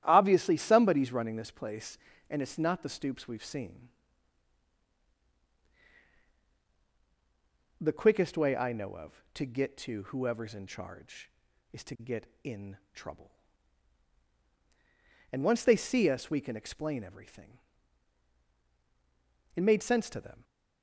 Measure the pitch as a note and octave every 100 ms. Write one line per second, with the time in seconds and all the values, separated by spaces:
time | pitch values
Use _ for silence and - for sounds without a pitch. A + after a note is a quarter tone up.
0 | - F3 G3+ F3+ - D#3+ - A3+ A3 D3+
1 | B2 B2 A2+ A2 G#2+ - A2 G#2+ - -
2 | - - _ D3 C3 - D#3+ F#3 C#3 -
3 | C#3 B2+ - A2+ - C#3+ G#2+ - B2 _
4 | _ _ _ _ _ _ _ _ _ _
5 | _ _ _ _ _ _ _ _ - -
6 | _ _ _ _ _ _ _ _ _ _
7 | _ _ _ _ _ _ _ _ D#3 -
8 | A3 G#3 F3 - D3 B2+ B2 A2+ G2 F2+
9 | D#2 - _ - C#3 A#2+ C3+ - - A2
10 | G2 C3 B2+ A2+ A2+ G#2+ F#2+ - F2+ F2+
11 | - - - _ _ _ _ - - C3
12 | A#2 A2+ - _ C#3+ G#2 G2+ F#2 _ -
13 | - D2 - _ _ _ _ _ _ _
14 | _ _ _ _ _ _ _ _ _ _
15 | _ _ _ C3 D#3+ A#3 - A3 - B3+
16 | F3+ B2+ - D3 - A2 - - D3+ C3+
17 | F#2 G2 F#2+ - - - _ _ _ _
18 | _ _ _ _ _ _ _ _ _ _
19 | _ _ _ _ _ - F#3+ G#3+ - A#3+
20 | - G#2+ - A2+ - _ _ _